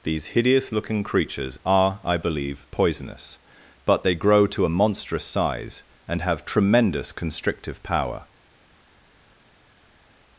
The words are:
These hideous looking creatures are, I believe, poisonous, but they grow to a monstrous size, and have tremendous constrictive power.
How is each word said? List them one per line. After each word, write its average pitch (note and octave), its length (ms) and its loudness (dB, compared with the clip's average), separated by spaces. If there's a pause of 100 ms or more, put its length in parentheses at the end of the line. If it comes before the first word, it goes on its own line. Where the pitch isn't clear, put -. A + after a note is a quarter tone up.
These D#2 240 -4
hideous B2+ 440 2
looking G#2+ 320 -2
creatures D2 600 -2
are, F#2+ 380 2
I F2 140 0
believe, D2 540 -4
poisonous, D2+ 680 -2 (480)
but G2 200 2
they F#2 120 2
grow G#2 320 6
to G2 180 0
a E2 40 0
monstrous F2+ 560 0
size, B1+ 580 -4 (240)
and - 140 -2
have F2 240 -2
tremendous G2+ 640 2
constrictive - 720 -6
power. C2 400 -2 (2250)